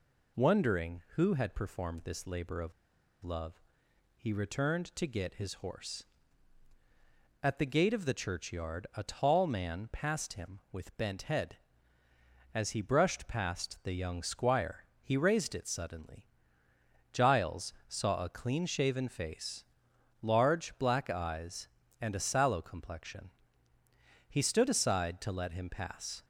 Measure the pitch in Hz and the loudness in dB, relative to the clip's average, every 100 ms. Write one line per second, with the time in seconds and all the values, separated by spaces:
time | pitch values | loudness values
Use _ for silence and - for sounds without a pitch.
0 | _ _ _ - 131 214 135 90 82 87 | _ _ _ 4 6 8 6 2 0 -6
1 | - - 185 156 104 - 101 - 87 82 | -6 2 2 4 0 -2 -6 -4 -4 -4
2 | 90 87 - 90 85 85 82 - _ _ | -6 -8 -4 -4 -4 -4 -6 -10 _ _
3 | _ _ 87 85 80 - _ _ _ _ | _ _ -6 -4 -6 -12 _ _ _ _
4 | _ _ 117 104 101 - 139 170 175 - | _ _ -4 -2 -2 -2 0 0 -4 -4
5 | 160 113 90 - 98 - 92 - - - | -2 -2 -4 -4 -8 -6 -10 -10 -12 -12
6 | - _ _ _ _ - - - _ _ | -14 _ _ _ _ -20 -20 -20 _ _
7 | - _ _ _ 139 - 143 151 190 226 | -20 _ _ _ -2 0 0 4 4 2
8 | 151 120 - 90 - 87 82 85 - - | -2 -2 -2 -4 -4 -6 -4 -6 -8 -8
9 | - - 139 170 185 104 87 85 113 - | -8 0 4 6 4 0 -2 -4 -6 -6
10 | 151 156 - - 87 95 _ 95 - - | -4 -4 -6 -10 -12 -14 _ -10 -10 -4
11 | 107 98 - 147 82 - _ _ _ _ | -4 -4 -2 -2 -2 -10 _ _ _ _
12 | _ _ _ - - 113 107 113 92 135 | _ _ _ -20 -6 -2 0 -2 4 6
13 | 180 - - 117 90 87 - - - 90 | 6 2 -4 -2 -2 -2 -8 -6 -4 -2
14 | 90 87 - - 123 127 82 - _ _ | -2 -4 -6 0 2 4 0 -6 _ _
15 | - 135 175 220 - 90 - - 85 82 | -2 2 4 4 0 -6 -6 -6 -6 -8
16 | 78 - _ _ _ _ _ _ _ _ | -12 -18 _ _ _ _ _ _ _ _
17 | _ - 123 131 82 82 - - - - | _ 4 6 6 2 -4 -10 -12 -10 -2
18 | 104 90 90 - 123 143 180 - 135 127 | 0 0 -2 -4 -2 -2 -2 2 2 2
19 | 127 - 82 80 - - _ _ _ _ | -4 -4 -6 -6 -10 -10 _ _ _ _
20 | _ _ 110 113 131 170 - - 127 127 | _ _ 2 6 6 2 -4 0 2 2
21 | - 90 85 80 85 - - _ _ _ | 0 -2 -2 -4 -6 -10 -14 _ _ _
22 | 113 98 - 131 139 90 - 85 - 82 | -4 -2 0 4 4 2 -4 -12 -10 -12
23 | - 95 92 _ _ _ _ _ _ _ | -12 -14 -16 _ _ _ _ _ _ _
24 | _ - _ 147 - 214 262 233 - 95 | _ -20 _ 0 2 4 4 4 2 2
25 | 85 90 - 92 87 87 90 - 90 - | 0 -2 -4 -4 -4 -4 -6 -6 -8 -8
26 | - - | -10 -10